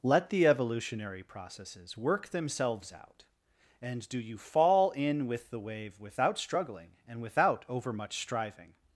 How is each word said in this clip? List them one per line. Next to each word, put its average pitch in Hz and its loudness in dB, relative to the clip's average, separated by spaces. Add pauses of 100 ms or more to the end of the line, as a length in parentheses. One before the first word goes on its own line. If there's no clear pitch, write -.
Let 156 4
the 180 6
evolutionary 113 0
processes 92 -16
work 156 -2
themselves 135 -2
out, - -20 (540)
and 123 -8
do 127 -4
you 113 -8
fall 185 4
in 143 0
with 120 -4
the 117 -6
wave 107 -10
without 127 0
struggling, 101 -4 (140)
and 117 -10
without 139 2
overmuch 117 -4
striving. 104 -6 (220)